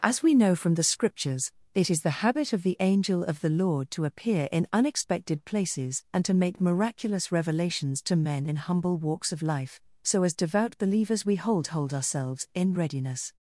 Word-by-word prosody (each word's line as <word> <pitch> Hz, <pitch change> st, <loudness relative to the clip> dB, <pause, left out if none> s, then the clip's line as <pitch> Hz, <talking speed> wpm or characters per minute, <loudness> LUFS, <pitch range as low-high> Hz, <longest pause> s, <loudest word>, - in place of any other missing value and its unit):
As 245 Hz, +6 st, +3 dB
we 325 Hz, -1 st, +7 dB
know 210 Hz, -9 st, +7 dB
from 170 Hz, +1 st, +1 dB
the 165 Hz, 0 st, +1 dB
scriptures, 140 Hz, -, +1 dB, 0.2 s
it 185 Hz, -2 st, +3 dB
is 165 Hz, -3 st, +2 dB
the 165 Hz, +3 st, -1 dB
habit 255 Hz, +3 st, +1 dB
of 205 Hz, -6 st, 0 dB
the 185 Hz, -1 st, +1 dB
Angel 190 Hz, -1 st, +2 dB
of 160 Hz, -1 st, -4 dB
the 165 Hz, -, +1 dB
Lord 155 Hz, -5 st, 0 dB
to 160 Hz, -, -2 dB
appear 155 Hz, -, -1 dB
in 170 Hz, +1 st, 0 dB
unexpected 185 Hz, -, 0 dB
places 155 Hz, -11 st, -2 dB
and 180 Hz, 0 st, 0 dB
to 195 Hz, -, +1 dB
make 185 Hz, +2 st, +2 dB
miraculous 195 Hz, +2 st, 0 dB
revelations 160 Hz, -4 st, -1 dB
to 180 Hz, -, +1 dB
men 150 Hz, -3 st, 0 dB
in 150 Hz, -, -2 dB
humble 180 Hz, +3 st, -1 dB
walks 160 Hz, +3 st, -2 dB
of 165 Hz, -2 st, -6 dB
life; 140 Hz, -4 st, -3 dB, 0.2 s
so, 200 Hz, -3 st, +3 dB
as 180 Hz, -2 st, +2 dB
devout 205 Hz, +7 st, 0 dB
believers, 215 Hz, +1 st, +1 dB
we 205 Hz, 0 st, +2 dB
hold 195 Hz, -, 0 dB
hold 145 Hz, -1 st, -4 dB
ourselves 135 Hz, -1 st, -2 dB
in 185 Hz, +1 st, +1 dB
readiness. 135 Hz, -7 st, -3 dB
175 Hz, 190 wpm, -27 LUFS, 150-195 Hz, 0.2 s, we